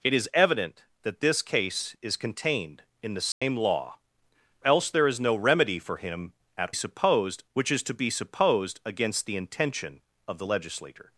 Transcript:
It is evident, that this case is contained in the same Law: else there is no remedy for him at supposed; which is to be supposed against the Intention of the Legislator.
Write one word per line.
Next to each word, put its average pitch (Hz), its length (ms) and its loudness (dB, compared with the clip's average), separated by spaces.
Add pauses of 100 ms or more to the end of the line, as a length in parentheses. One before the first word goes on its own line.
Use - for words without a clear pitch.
It 135 120 2
is 117 180 0
evident, 147 500 2 (200)
that 107 180 -6
this 151 200 2
case - 600 -4
is 110 140 -4
contained 107 680 -6 (180)
in 107 120 -8
the 95 140 -4
same 135 280 -2
Law: 87 420 0 (680)
else 156 240 4
there 151 160 4
is 123 140 0
no 120 160 4
remedy 113 420 4
for 82 180 -6
him 87 360 -8 (240)
at 90 160 -4
supposed; 113 720 2 (100)
which 135 200 0
is 127 100 0
to 131 100 -4
be 120 160 -2
supposed 110 760 2
against 110 400 -2
the 101 100 -6
Intention 92 640 -4 (300)
of 90 80 -6
the 95 100 -8
Legislator. 82 640 -4 (100)